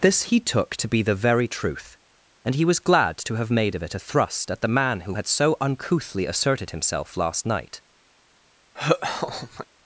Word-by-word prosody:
This 190 0 +6
he 235 +1 +3
took 230 - 0
to - - -1
be 110 0 +2
the 110 - +2
very 120 +4 +3
truth, - - -6 0.5
and 130 - -1
he 165 +3 +2
was 175 0 +4
glad 180 -3 +4
to 115 - -4
have 115 +1 -3
made 110 -4 +2
of 90 - -6
it 85 - -8
a - - -6
thrust - - -1
at - - -5
the 115 0 +1
man 130 -7 +2
who 95 0 -7
had - - -6
so 150 +2 +4
uncouthly 135 - -2
asserted 135 +6 0
himself 80 +2 -2
last 85 -2 -1
night. - - -4
120 Hz, 185 wpm, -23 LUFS, 105-155 Hz, 0.5 s, This